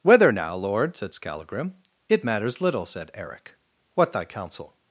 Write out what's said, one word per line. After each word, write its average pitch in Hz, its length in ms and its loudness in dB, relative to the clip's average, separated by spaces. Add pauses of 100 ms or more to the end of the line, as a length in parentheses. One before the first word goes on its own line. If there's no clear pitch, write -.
"Whither 208 280 8
now, 87 240 -2
lord?" 101 420 -2
said - 180 -8
Skallagrim. 95 600 -10 (340)
"It 220 140 2
matters 117 380 -4
little," 147 240 -2
said 82 300 -12
Eric. - 400 -16 (400)
"What 170 180 2
thy 87 120 -4
counsel?" - 520 -14 (140)